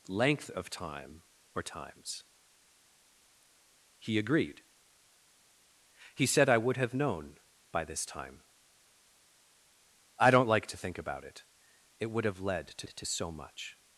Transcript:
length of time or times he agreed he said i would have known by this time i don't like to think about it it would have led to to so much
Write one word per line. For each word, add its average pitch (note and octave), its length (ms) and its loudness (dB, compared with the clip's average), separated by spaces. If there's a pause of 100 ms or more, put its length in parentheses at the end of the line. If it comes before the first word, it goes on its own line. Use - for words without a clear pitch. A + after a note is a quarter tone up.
length B2 420 0
of F2+ 200 -8
time D2 540 -10 (300)
or F#2 80 -4
times - 600 -12 (1800)
he A2 180 -2
agreed G#2+ 460 0 (1500)
he C3+ 120 2
said C#3 220 6
i A#2 100 8
would A#2+ 180 2
have B2 180 -2
known F2 460 -2 (320)
by E2 100 0
this E2 220 -6
time C2+ 400 -12 (1700)
i B2 140 8
don't B2+ 160 8
like A2 200 4
to - 100 -10
think F#2 200 -8
about C#2 280 -8
it - 200 -18 (540)
it A2 80 -4
would A2 180 -2
have F#2+ 160 -2
led F#2 280 -2
to - 200 -14
to - 180 -14
so - 260 -6
much - 460 -14 (220)